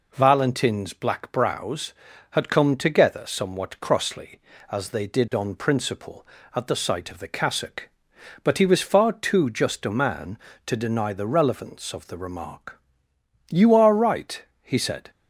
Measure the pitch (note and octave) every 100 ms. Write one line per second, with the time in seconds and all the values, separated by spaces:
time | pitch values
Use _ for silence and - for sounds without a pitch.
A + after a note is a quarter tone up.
0 | _ - C3+ C#3 C3 B2 B2+ G#2 G2 -
1 | A#2+ F#2+ - B2+ A2+ F#2 F#2 D3+ - _
2 | - - _ D#3 - D#3+ C#3+ C3+ E3 D3+
3 | C#3+ - G#2 - G2 F#2 F#2 - - B2+
4 | - - - - _ - - G#2 F#2 A2
5 | G#2 C3+ A#2 A2 G2+ F#2+ - C3+ - F#2
6 | - - _ - - B2 - C#3 - F2
7 | - - G2+ - D3+ - - - - _
8 | _ _ - - - D#3 F#3+ F#3 - G3
9 | A3+ - - G3 C3+ A2 C#3 - A2+ A2
10 | C3+ D2 E2+ G#2+ - - - A2+ A2+ A2+
11 | G#2+ G2 G#2 D#3+ C#3+ A2 - - - F2
12 | - E2+ F#2 F2+ D2+ C#2+ - - _ _
13 | _ _ _ _ _ E3 A3+ A3+ A3 G#3+
14 | A3+ G2+ - - _ _ _ B2 - C#2
15 | - _